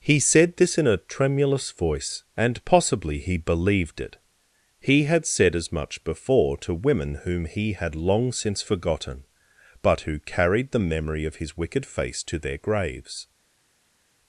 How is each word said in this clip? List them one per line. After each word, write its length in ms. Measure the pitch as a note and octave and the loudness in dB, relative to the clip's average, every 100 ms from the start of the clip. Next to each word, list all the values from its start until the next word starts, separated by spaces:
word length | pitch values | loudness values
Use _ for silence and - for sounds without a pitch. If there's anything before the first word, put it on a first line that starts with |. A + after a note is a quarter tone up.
He 160 | - D3+ | 4 4
said 380 | - D#3 F3 - | 6 6 6 4
this 220 | F3+ - | 2 4
in 80 | C#3 | 2
a 100 | F#2+ | 2
tremulous 720 | - - C3+ C#3 C#3 C#3 - | -2 -2 0 2 0 0 -4
voice, 540 | - E2 C#2+ - - _ | -2 -2 -2 -6 -10 _
and 300 | - A#2 A#2 | -2 -2 -2
possibly 540 | - F3+ - A2+ E2 D2 | 4 4 4 -2 -2 -4
he 180 | - F2+ | -2 -2
believed 640 | E2 E2+ F#2 G2+ E2 - | 0 0 2 2 -2 -6
it. 160 | A#1+ - _ _ _ _ _ _ | -12 -12 _ _ _ _ _ _
He 240 | - C#3+ | 2 2
had 240 | D3 E3+ - | 4 0 0
said 280 | - F#2 | 2 2
as 160 | E2+ - | 2 -4
much 320 | E2 C#2 - | -6 -6 -8
before 540 | - D#2 - C3 C#2+ C#2 | -8 -6 2 2 2 -2
to 160 | - | -6
women 480 | E2+ B2+ A#2+ C#2+ C#2+ | -2 0 0 -2 -6
whom 220 | F2+ F2 | -4 -4
he 280 | E2 G2+ G#2+ | -4 -4 -6
had 200 | F#2+ E2+ | -4 -6
long 380 | D#2 F2 G#2 B2+ | -4 0 0 0
since 320 | - G#2+ G2 | -4 -6 -6
forgotten, 600 | - G2 F2 D#2 - C2 - _ _ _ _ - | -4 -4 -2 -4 -6 -12 -16 _ _ _ _ -2
but 180 | G2+ E2 | 0 0
who 180 | - D2+ | -2 -8
carried 520 | - - F2 G#2+ C#3 | -6 0 2 2 0
the 160 | A#2+ F2 | -2 0
memory 380 | D#2+ D#2 D#2 D#2 | -2 -2 -4 -6
of 100 | - | -6
his 220 | D#2 - | -10 -6
wicked 280 | E2+ C#3 C3 | -4 -4 -4
face 380 | - B1+ - | -6 -6 -6
to 140 | - E2 | -8 -8
their 200 | C#2 C#2 | -6 -6
graves. 680 | - G#2 E2+ B1+ - - - _ _ _ _ _ _ _ _ _ | -2 -2 -2 -6 -14 -16 -16 _ _ _ _ _ _ _ _ _